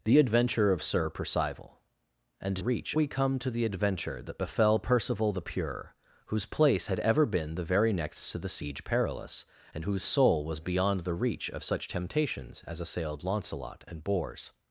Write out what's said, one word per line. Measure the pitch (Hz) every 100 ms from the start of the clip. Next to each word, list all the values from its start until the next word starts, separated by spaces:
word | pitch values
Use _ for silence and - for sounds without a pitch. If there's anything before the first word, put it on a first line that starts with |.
THE | - 143
ADVENTURE | 131 113 123 - 104
OF | 90
SIR | - 92 78
PERCIVAL | - 85 85 76 71 50 _ _ _ _ _ _ _
And | 98 95
reach | 98 117 -
we | 156 147
come | - 135 135
to | 135
the | 117
adventure | 113 98 101 95 - 65
that | - -
befell | 92 - 107 110
Percival | - 123 - 110 107
the | 92
Pure | - 95 78 53 50 _ _ _ -
whose | 107
place | - - 151 98 -
had | 95
ever | 113 120
been | 135 95 78
the | 82
very | 82 92 113
next | 95 78 - -
to | 90
the | 92
Siege | - 73 71
Perilous, | - 117 98 64 52 - - _ -
and | -
whose | 90 98
soul | - - 127 80
was | 76 78
beyond | 85 90 98 98
the | 87
reach | 85 120 - -
of | -
such | - 90 -
temptations | 92 87 151 151 - 62 - -
as | 82
assailed | 85 87 78 76
Launcelot | 87 104 - 73 60 - -
and | 82
Bors. | 87 98 67 57 - _ _